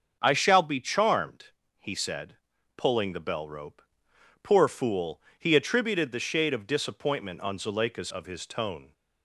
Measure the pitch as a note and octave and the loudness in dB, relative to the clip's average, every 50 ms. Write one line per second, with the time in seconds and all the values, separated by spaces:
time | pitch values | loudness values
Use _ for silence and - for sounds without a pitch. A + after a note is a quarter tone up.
0 | _ _ _ _ - C3 C#3+ - - G3+ F#3+ F#3 E3+ D3 D3+ B2+ - - - - | _ _ _ _ 2 2 2 4 6 6 6 6 6 4 -4 -6 -4 -2 0 2
1 | G#3+ A3+ E3+ G#2 D#2+ C#2+ - _ - - _ _ _ _ _ _ _ G#2+ F#2+ - | 2 4 2 2 0 -4 -10 _ -20 -20 _ _ _ _ _ _ _ -10 -6 -6
2 | - - E2 D2 D2+ - - _ _ _ _ _ _ _ _ - - C#3 B2 A2+ | -6 -6 -6 -8 -10 -12 -18 _ _ _ _ _ _ _ _ 0 0 2 2 2
3 | G2+ F#2+ E2+ F2 D#2 F#2 F2 D#2 D#2 D2+ D2+ D2 D2 D2 _ _ _ _ _ _ | 0 -2 -4 -6 -6 -6 -6 -6 -6 -10 -12 -12 -12 -14 _ _ _ _ _ _
4 | _ _ _ _ - _ _ _ - - G#3 F#3+ D#3+ C3 - - C3+ A#2 G2+ F#2 | _ _ _ _ -20 _ _ _ 0 4 6 6 6 4 2 -2 -2 -2 0 -2
5 | F2 D#2+ D2+ _ _ - _ _ - E3+ D#3 C#3+ - - - B3 A3+ A3+ G#3 E3+ | -4 -4 -8 _ _ -20 _ _ 0 4 4 4 4 4 0 0 0 0 0 -2
6 | D#3+ B2 A2+ A#2+ - - - D#3+ D#3 D3+ C3 A2 G2+ G2+ C#3+ C#3+ - - G#2+ _ | -2 -2 -4 -6 -6 -2 -2 0 0 0 -2 -4 -2 -2 -2 -2 -2 -6 -10 _
7 | - D3 C#3+ A#2+ G2 F#2+ F2 - F#2+ G2 G2 F#2 - A2 G2+ G#2+ A#2 A#2+ - - | -2 -2 -2 -2 -4 -10 -10 -6 -6 -6 -6 -4 -6 -4 -2 0 -2 -2 -2 -8
8 | F2+ - - F#2 E2 F2+ F2+ E2 - _ - - A2+ G#2 F2 D2 C2+ C#2 _ _ | -10 -8 -10 -10 -10 -10 -12 -12 -12 _ -6 -6 -6 -6 -6 -10 -14 -20 _ _
9 | _ _ _ _ | _ _ _ _